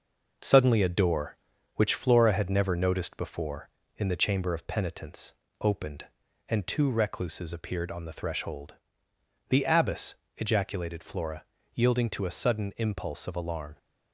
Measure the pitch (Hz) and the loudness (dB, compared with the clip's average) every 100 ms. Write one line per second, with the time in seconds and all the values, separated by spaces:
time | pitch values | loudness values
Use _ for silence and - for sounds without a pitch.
0 | _ _ _ _ - 135 123 113 92 87 | _ _ _ _ 6 6 8 4 4 4
1 | 90 80 73 - _ _ _ - 107 - | 2 2 -2 -10 _ _ _ 0 2 2
2 | - 120 113 92 95 98 92 87 92 92 | 4 6 6 4 2 2 2 2 2 2
3 | 85 - 87 - 76 73 - _ _ - | -2 -4 -6 -4 -6 -6 -12 _ _ -4
4 | 98 90 - 95 90 82 - - 90 - | -2 0 0 0 0 -2 -2 -4 -2 -6
5 | 78 - - _ _ _ 110 104 78 73 | -8 -8 -10 _ _ _ 0 0 -6 -10
6 | - _ _ _ - 110 - - 143 113 | -16 _ _ _ -4 -2 -2 0 0 2
7 | 104 - 90 - 82 85 - 90 85 87 | -2 -2 -4 -4 -4 -6 -4 -4 -4 -6
8 | 82 - 87 80 - 73 71 - _ _ | -8 -6 -4 -4 -6 -8 -10 -18 _ _
9 | _ _ _ _ _ 131 143 165 113 85 | _ _ _ _ _ 0 2 0 2 -2
10 | - - _ - 113 104 95 92 85 82 | -4 -6 _ -8 0 0 0 -4 -4 -6
11 | - 95 80 78 _ _ _ - 120 120 | -8 -6 -4 -6 _ _ _ 0 2 2
12 | 117 - 92 - 123 110 101 - 113 101 | -2 -2 -2 0 0 0 -4 -2 -2 -2
13 | 85 71 - 87 85 82 73 76 _ _ | -6 -6 -6 -4 -4 -6 -8 -14 _ _
14 | _ | _